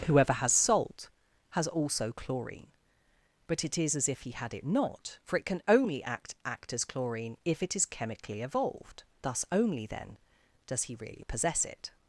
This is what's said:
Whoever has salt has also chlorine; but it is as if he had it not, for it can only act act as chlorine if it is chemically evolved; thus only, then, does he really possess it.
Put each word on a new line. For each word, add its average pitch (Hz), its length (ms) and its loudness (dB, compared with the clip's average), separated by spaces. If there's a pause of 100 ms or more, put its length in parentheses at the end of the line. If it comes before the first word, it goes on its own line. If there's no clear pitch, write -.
Whoever 139 260 6
has 123 180 2
salt - 580 4 (420)
has 160 160 0
also 147 440 0
chlorine; - 600 -6 (760)
but - 180 -2
it 151 140 -2
is 156 180 2
as 139 140 2
if 131 120 -4
he - 100 -8
had 120 200 -8
it 104 140 -8
not, 202 600 -2
for - 120 -2
it - 60 0
can 180 240 -2
only 208 360 6
act - 320 -6 (100)
act - 260 -8
as 127 140 -2
chlorine 117 580 -4
if 165 180 0
it 185 140 -2
is 190 80 0
chemically 110 580 -6
evolved; - 640 -4 (200)
thus 127 280 -2
only, 175 340 2
then, - 320 -10 (480)
does - 180 -2
he 120 120 -8
really - 320 -12
possess - 380 0
it. - 260 -12 (160)